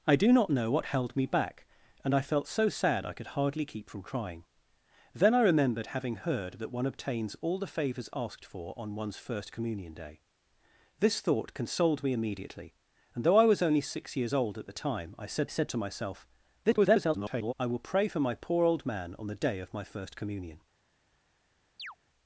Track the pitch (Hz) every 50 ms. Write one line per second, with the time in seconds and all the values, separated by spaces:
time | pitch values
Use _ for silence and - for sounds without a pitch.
0 | _ - 147 139 185 233 254 254 214 - 147 127 113 113 127 156 - - - 131
1 | 127 117 - 135 131 131 - 165 110 87 - - - _ _ _ _ _ _ _
2 | - 139 135 139 135 - 151 143 - - - - 220 214 - - - 165 131 101
3 | - 98 101 - 113 - - 143 139 139 139 151 151 - - 107 104 - - 101
4 | 90 - - 123 107 92 87 82 85 _ _ _ _ _ _ _ _ _ _ _
5 | _ _ _ 117 180 214 240 247 240 196 165 151 139 127 113 113 110 - - 135
6 | 127 123 113 98 - 170 147 107 95 90 - 104 113 110 123 120 127 135 131 -
7 | - 139 123 117 110 104 - _ - 165 180 190 190 - - - 147 135 120 -
8 | 117 - - 143 120 107 - - - - - 95 85 90 - - 110 104 104 107
9 | 107 107 98 - - - 120 104 - - - - 113 113 110 98 92 82 78 82
10 | 80 76 78 _ _ _ _ _ _ _ _ _ _ _ _ _ _ _ _ _
11 | 196 220 - - - 180 143 110 - - _ - 120 - - - 175 165 151 143
12 | - 135 127 113 113 110 101 101 98 - - - 85 82 _ _ _ _ _ _
13 | _ _ _ 120 117 160 190 214 226 226 208 - 180 160 151 147 139 - - 160
14 | - - - 135 120 113 135 139 127 107 98 110 104 - - - - 147 123 95
15 | 85 85 107 - - 123 - - 147 - - - 151 147 - 117 101 98 - -
16 | 117 98 92 - - _ _ _ _ _ _ _ _ 208 233 - 202 185 220 233
17 | - 165 156 - 101 104 - 120 107 113 127 - 127 120 120 120 - - - 190
18 | 208 214 - 160 139 123 117 - - - 175 170 170 170 170 156 - 127 110 95
19 | 87 85 90 - 107 104 104 101 - 135 104 92 92 - - 107 98 - - 107
20 | 95 - - - 110 104 101 98 90 82 76 82 _ _ _ _ _ _ _ _
21 | _ _ _ _ _ _ _ _ _ _ _ _ _ _ _ - - - 880 _
22 | _ _ _ _ _